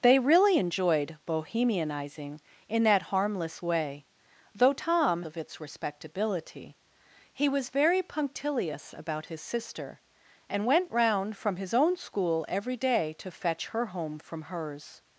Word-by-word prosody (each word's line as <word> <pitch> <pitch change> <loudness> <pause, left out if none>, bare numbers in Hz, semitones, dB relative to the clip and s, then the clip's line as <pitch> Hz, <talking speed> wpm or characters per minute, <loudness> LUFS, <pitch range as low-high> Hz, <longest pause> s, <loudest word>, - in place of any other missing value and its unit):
They 250 +1 +9
really 340 +8 +6
enjoyed 165 -4 +1
Bohemianizing 155 -5 -2 0.3
in 225 +1 +2
that 205 -3 +4
harmless 190 -5 -1
way: 155 -5 -2 0.5
though 250 +6 +6
Tom 310 - +2
of 160 +1 -10
its 160 - -8
respectability; 160 +5 -5 0.6
he 290 +1 +1
was 275 -2 -1
very 325 +7 +4
punctilious 275 - -3
about 155 -1 -5
his 160 -2 -9
sister, 235 -1 -6 0.5
and 205 +2 -1
went 335 +8 +4
round 220 -3 +2
from 195 -3 -2
his 190 -2 -6
own 310 +9 +4
school 170 - -1
every 250 +6 -2
day 235 -11 +1
to 185 - -8
fetch 170 -1 -3
her 235 +1 -1
home 155 -4 -5
from 160 +1 -10
hers. 155 -4 -8
190 Hz, 140 wpm, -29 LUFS, 160-250 Hz, 0.6 s, They